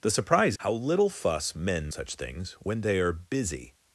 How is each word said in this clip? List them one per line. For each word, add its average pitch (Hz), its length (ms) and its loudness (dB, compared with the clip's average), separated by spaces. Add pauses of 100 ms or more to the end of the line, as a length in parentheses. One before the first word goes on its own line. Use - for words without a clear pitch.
The 110 100 2
surprise 160 460 4
how 98 140 -2
little 156 360 2
fuss - 480 -2
men 80 380 -2
such - 260 -8
things 71 440 -8
when 110 200 -4
they 104 180 2
are 87 140 4
busy. 87 640 -4 (200)